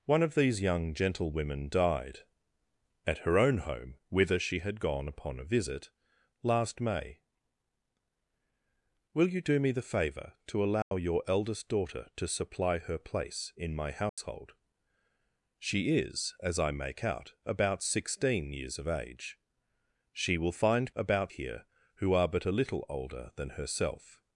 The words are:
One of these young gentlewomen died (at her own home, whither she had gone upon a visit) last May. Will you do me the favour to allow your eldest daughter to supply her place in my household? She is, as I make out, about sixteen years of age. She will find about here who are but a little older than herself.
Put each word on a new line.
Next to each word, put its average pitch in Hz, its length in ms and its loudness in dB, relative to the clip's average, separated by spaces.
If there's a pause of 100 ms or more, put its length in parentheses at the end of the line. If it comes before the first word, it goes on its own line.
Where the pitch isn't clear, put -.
One 160 180 6
of 156 100 0
these 127 280 4
young 85 340 2
gentlewomen 76 720 0
died 76 540 2 (800)
(at 78 140 0
her 85 180 4
own 123 220 6
home, 64 380 -8 (120)
whither 90 300 4
she 90 200 -2
had 104 200 -4
gone 71 280 0
upon 69 320 -8
a 67 60 -10
visit) 76 460 -2 (500)
last 117 400 0
May. 110 380 -4 (1900)
Will 170 160 4
you 180 120 -2
do 147 180 4
me 139 120 4
the 123 160 -4
favour - 460 -2 (140)
to 104 160 0
allow 101 320 0
your 87 320 2
eldest 101 400 0
daughter 95 480 -2
to 87 120 -2
supply 87 520 0
her 82 180 -4
place - 580 -6
in 82 200 -4
my 76 160 -2
household? - 600 -6 (1040)
She 104 360 0
is, - 460 -2
as 87 160 0
I 76 140 2
make 67 320 -6
out, 95 300 -4 (120)
about 101 380 0
sixteen 101 680 -2
years 67 280 -8
of 71 80 -6
age. 62 500 -6 (720)
She - 280 0
will 85 120 2
find 117 440 2
about 98 380 0
here 60 380 -8 (300)
who 95 180 2
are 90 160 4
but 87 160 0
a 95 120 0
little 107 300 -2
older 64 480 -8
than 69 220 -8
herself. - 640 -4 (160)